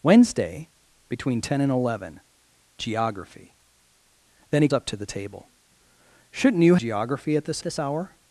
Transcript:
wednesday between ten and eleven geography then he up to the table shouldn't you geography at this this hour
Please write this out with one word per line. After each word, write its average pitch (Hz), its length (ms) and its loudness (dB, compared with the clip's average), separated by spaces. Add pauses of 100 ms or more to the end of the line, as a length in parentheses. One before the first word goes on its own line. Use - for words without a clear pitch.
wednesday 156 640 4 (400)
between 123 320 -4
ten 143 200 -2
and 139 100 0
eleven 113 480 -4 (580)
geography 110 760 -6 (960)
then 147 120 0
he 147 100 4
up 131 140 -2
to - 100 -8
the 101 100 -10
table 98 440 -12 (840)
shouldn't 196 320 2
you 170 120 8
geography 120 600 -2
at 147 80 -2
this - 180 -8
this 165 160 -8
hour 156 340 -6 (180)